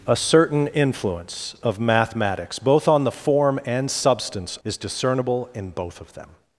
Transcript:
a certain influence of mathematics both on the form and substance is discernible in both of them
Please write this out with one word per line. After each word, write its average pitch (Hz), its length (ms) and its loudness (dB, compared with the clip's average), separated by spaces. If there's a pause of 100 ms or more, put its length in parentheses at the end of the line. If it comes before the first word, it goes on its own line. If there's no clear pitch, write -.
a 120 80 4
certain 147 520 4
influence 117 920 -2
of 104 180 -2
mathematics 113 760 0
both 139 300 4
on 147 160 4
the 120 80 0
form 139 540 0
and 127 240 -2
substance - 760 -2
is 87 120 -6
discernible 123 760 -2
in 98 160 -8
both 87 320 -8
of - 120 -20
them 73 160 -18 (300)